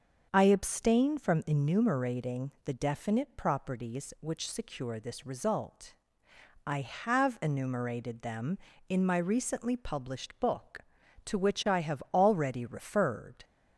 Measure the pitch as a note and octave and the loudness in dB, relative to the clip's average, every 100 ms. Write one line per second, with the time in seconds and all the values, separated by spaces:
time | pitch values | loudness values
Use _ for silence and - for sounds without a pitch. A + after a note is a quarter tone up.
0 | _ _ _ G3 G3 G3+ - - A3+ A#3 | _ _ _ 6 8 6 2 0 4 4
1 | C4+ D4+ - D#3+ - D3 C#3+ F#3+ A#3+ C3+ | 4 0 2 2 2 2 4 4 2 2
2 | B2 B2 B2 B2 C3+ _ - B2 C#3+ C#3+ | 0 -2 -4 -4 -6 _ -8 -2 -2 -2
3 | - A3 C#4+ - F3 C#3 - A#2+ A#2+ B2 | 0 0 -2 -4 -2 -2 -4 -8 -6 -8
4 | - - D3+ D#3+ - - - - B2 A2+ | -10 -10 -8 -6 -6 -8 -10 -8 -6 -6
5 | A#2 - B2 C3 G#3+ F#3 - _ - _ | -8 -12 -12 -4 -2 -2 -4 _ -20 _
6 | _ _ _ - - - - D3 B2+ - | _ _ _ -20 -20 -14 -6 -6 -6 -10
7 | A#3 B3+ C4+ A3+ D#3 C#3 C3 B2+ B2 A#2+ | 0 2 2 0 -2 0 -2 -2 -2 -4
8 | A#2+ A#2 A#2 A2+ B2 F#3+ - - - F#3 | -6 -8 -8 -6 -4 -6 -10 -20 -2 0
9 | F#3 F3 F3 A#3 - - A#3 B3 - D3 | 2 2 0 0 -2 -4 -4 -4 -4 -6
10 | B2+ C3 - - A#3+ - - - _ _ | -6 -10 -10 -2 -2 -2 -8 -20 _ _
11 | _ - - G3+ G3 - G#3+ F#3 D#3 C#3 | _ -18 -6 0 0 2 0 0 0 -6
12 | - F#3 G3+ F#3+ C#3 B2 A#2+ - - G#3 | 0 6 6 6 0 -2 -8 -10 -2 2
13 | E3 G#2 F#2+ - - _ _ | 2 0 -10 -20 -20 _ _